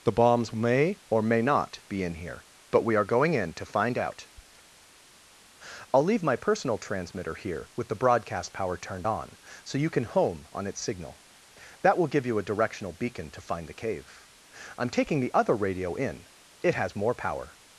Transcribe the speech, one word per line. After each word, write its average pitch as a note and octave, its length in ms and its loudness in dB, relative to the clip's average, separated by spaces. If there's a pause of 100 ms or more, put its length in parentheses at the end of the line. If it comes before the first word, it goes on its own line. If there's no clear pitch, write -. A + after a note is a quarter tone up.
The A2+ 160 2
bombs A#2+ 320 6
may B2 460 2 (140)
or A2+ 100 4
may A2+ 220 2
not B2 440 0
be G2 140 -4
in F2 140 -4
here, D#2 280 -10 (280)
but A#2 120 4
we A2 120 2
are G#2 100 4
going C3 300 4
in F2 180 -2
to F#2+ 140 -10
find A#2 320 0
out. - 300 -6 (1600)
I'll C#3 120 6
leave G#3 180 2
my C#3+ 140 2
personal C#3+ 420 0
transmitter F2 560 -6
here D#2+ 400 -6
with B2 140 -6
the - 80 -4
broadcast A2+ 560 2
power F2+ 260 -4
turned F#2+ 300 -6
on, E2+ 320 -4 (260)
so - 140 -6
you D#3 120 0
can C3 140 0
home G2 480 0
on G2 160 -6
its - 140 -8
signal. F2 400 -8 (640)
That F#3+ 140 6
will E3+ 100 2
give C3 180 0
you A#2 120 2
a G2+ 120 -2
directional G#2 420 0
beacon F2 400 -6
to - 100 -16
find E2+ 280 -6
the - 120 -14
cave. F#2+ 460 -8 (500)
I'm B2 120 -2
taking G3 320 0
the B2 120 -2
other E3 220 4
radio F#2 380 0
in E2+ 340 -4 (360)
it F3 100 4
has G#2 260 -2
more A2+ 160 2
power. D2 400 -6 (240)